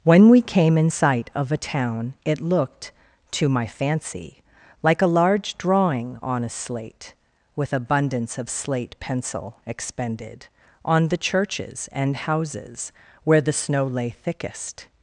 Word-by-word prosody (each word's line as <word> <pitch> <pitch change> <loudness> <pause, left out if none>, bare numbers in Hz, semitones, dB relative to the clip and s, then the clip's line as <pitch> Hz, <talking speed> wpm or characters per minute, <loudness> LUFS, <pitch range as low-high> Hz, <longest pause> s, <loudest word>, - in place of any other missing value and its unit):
When 170 +7 +10
we 245 +1 +10
came 160 -8 +4
in 160 +1 +4
sight 140 -7 +2
of 140 0 -3
a 155 - +1
town, 125 -4 -4
it 155 -2 -1
looked, 165 -6 -2 0.4
to 150 - +1
my 125 -4 0
fancy, 140 - -5 0.4
like 160 +4 +3
a 185 - +6
large 180 +5 +2
drawing 155 -11 +1
on 125 -2 -3
a - - -5
slate, 115 -1 -9 0.4
with 145 -2 -4
abundance 130 -2 -1
of 120 - -7
slate 125 -4 -4
pencil 130 -2 -6
expended 115 -1 -8 0.4
on 160 0 +3
the 180 - 0
churches 185 - -2
and 135 0 -2
houses 155 -5 -5 0.3
where 155 0 +6
the 150 +1 -1
snow 140 -2 0
lay 125 -2 -3
thickest. 170 +8 -9
140 Hz, 145 wpm, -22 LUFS, 125-165 Hz, 0.4 s, When